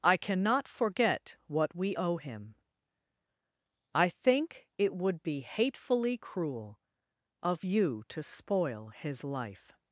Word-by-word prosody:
I 180 +1 +8
cannot 210 - +2
forget 225 -1 +1
what 155 +1 +1
we 190 +2 -1
owe 175 -1 0
him. 110 -9 -11 1.4
I 175 +2 +6
think 290 - +2
it 200 -1 +2
would 185 -2 -1
be 145 -4 -3
hatefully 245 - +1
cruel 120 - -6 0.6
of 175 0 0
you 185 - +2
to 155 - -6
spoil 145 - -2
his 135 +4 -8
life." 125 -9 -7
175 Hz, 120 wpm, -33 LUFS, 140-205 Hz, 1.4 s, I